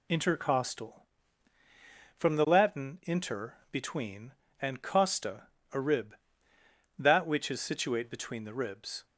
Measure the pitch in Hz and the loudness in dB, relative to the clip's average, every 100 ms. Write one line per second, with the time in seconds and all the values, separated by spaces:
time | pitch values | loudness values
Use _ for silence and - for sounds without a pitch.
0 | _ 165 185 160 - 131 123 - 110 - | _ 0 2 0 2 2 0 -8 -12 -14
1 | _ _ _ _ _ _ _ _ - - | _ _ _ _ _ _ _ _ -20 -20
2 | - _ 165 151 151 180 208 147 135 175 | -20 _ 2 4 6 6 6 0 -10 -10
3 | - 175 - 104 113 - _ 135 - 160 | -4 -4 -2 -6 -8 -14 _ -8 -6 -6
4 | 110 98 120 _ _ _ 139 131 - 190 | -8 -10 -16 _ _ _ -6 -6 0 2
5 | 190 - 104 98 - _ _ 139 135 139 | 2 0 -6 -10 -18 _ _ -4 2 0
6 | 104 - _ _ _ _ _ _ _ - | 0 -16 _ _ _ _ _ _ _ 2
7 | 139 170 165 151 - 127 - 147 - 120 | 6 6 4 -2 -2 -6 -4 -4 -2 -2
8 | 120 120 - 120 107 117 113 104 - - | -2 -10 -8 -8 -8 -6 -6 -6 -12 -14
9 | _ | _